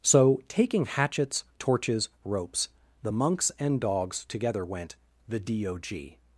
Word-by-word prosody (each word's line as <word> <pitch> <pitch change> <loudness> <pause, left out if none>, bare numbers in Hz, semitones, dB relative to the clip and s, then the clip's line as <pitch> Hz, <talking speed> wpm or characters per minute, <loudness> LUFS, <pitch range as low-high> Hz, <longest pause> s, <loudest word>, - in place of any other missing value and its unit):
So 135 -2 +8
taking 220 - +3
hatchets, 140 0 +1 0.2
torches, 120 -4 +1
ropes, 95 -3 -1 0.3
The 105 - -2
monks 140 - +2
and 145 -2 +1
dogs 95 -4 -1
together 115 -6 -2
went; 85 -2 -9 0.3
THE 115 - -3
D 105 -1 -3
O 90 -1 -5
G. 85 - -10
115 Hz, 140 wpm, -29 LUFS, 95-140 Hz, 0.3 s, So